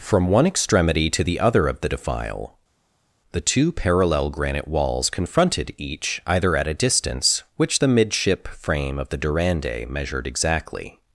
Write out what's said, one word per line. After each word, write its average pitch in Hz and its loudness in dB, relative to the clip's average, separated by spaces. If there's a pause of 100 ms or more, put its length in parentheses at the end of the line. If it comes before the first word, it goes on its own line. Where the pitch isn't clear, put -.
From 90 2
one 107 4
extremity 82 2
to - -2
the 87 0
other 98 4
of 64 -6
the - -4
defile, 55 -6 (760)
the 85 -2
two 156 2
parallel 85 2
granite 71 -4
walls 67 -2
confronted - -2
each - -8
either 87 2
at 73 0
a 78 -4
distance - -2 (140)
which - 0
the 139 2
midship 110 2
frame 69 -4
of 69 -6
the 76 -4
Durande 73 -2
measured 69 -6
exactly. 71 -4 (160)